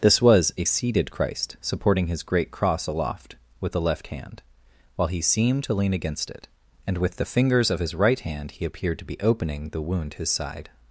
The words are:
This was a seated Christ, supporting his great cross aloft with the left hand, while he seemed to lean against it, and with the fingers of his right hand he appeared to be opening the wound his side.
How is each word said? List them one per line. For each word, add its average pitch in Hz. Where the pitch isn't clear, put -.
This 107
was 113
a 87
seated 104
Christ, -
supporting 90
his 82
great -
cross 87
aloft 76
with 92
the 87
left 82
hand, -
while 87
he 87
seemed 123
to 110
lean 98
against 80
it, -
and 90
with 87
the -
fingers 127
of 85
his 82
right 107
hand 73
he -
appeared 82
to -
be 73
opening 76
the 80
wound 78
his 80
side. 85